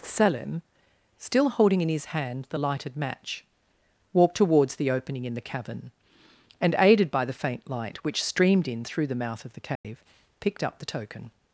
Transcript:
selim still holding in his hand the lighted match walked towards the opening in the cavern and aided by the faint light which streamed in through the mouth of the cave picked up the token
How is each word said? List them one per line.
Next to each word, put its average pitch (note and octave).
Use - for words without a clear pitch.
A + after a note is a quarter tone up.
selim E3+
still C#4
holding F#3+
in D#3+
his D#3
hand C3
the D#3+
lighted C#3
match -
walked F3
towards D#3
the C#3
opening B2+
in A#2+
the A#2
cavern A#2+
and E3+
aided G3
by B2+
the C3
faint -
light A#2
which -
streamed F#3
in A#2
through D3+
the B2
mouth A2+
of B2
the -
cave A#2+
picked -
up -
the -
token A2+